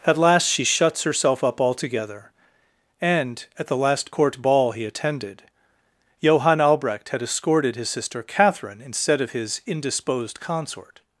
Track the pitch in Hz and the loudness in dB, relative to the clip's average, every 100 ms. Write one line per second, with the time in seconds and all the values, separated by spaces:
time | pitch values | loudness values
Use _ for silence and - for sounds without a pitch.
0 | - 156 170 175 - - 123 - 165 - | 2 4 4 4 2 -2 -2 2 0 0
1 | 160 143 135 131 131 - 127 127 139 117 | -4 0 0 2 -2 0 0 0 -4 -6
2 | 107 104 101 _ _ _ _ _ _ _ | -6 -12 -20 _ _ _ _ _ _ _
3 | 175 175 127 120 - - 156 131 139 139 | -2 0 -2 -8 -16 -12 -4 0 0 0
4 | - - 143 131 131 135 123 107 110 - | -4 0 0 2 4 4 4 -2 -8 -4
5 | 151 143 101 98 _ _ _ _ _ _ | -6 -4 -10 -14 _ _ _ _ _ _
6 | _ _ 151 156 151 156 147 151 135 104 | _ _ 4 6 4 4 4 4 0 -4
7 | - 127 120 - - 160 135 113 113 127 | -6 -6 -4 -4 0 2 0 -4 -8 -8
8 | - 120 - - 202 185 101 101 131 113 | -8 -10 -6 4 4 4 -12 -16 -10 -4
9 | - 143 123 123 110 - - 160 139 - | 0 0 0 -4 -6 -8 -6 -6 -4 -4
10 | - 131 113 - - 165 151 - - _ | -4 -4 -6 -10 -6 -6 -6 -14 -18 _
11 | _ _ | _ _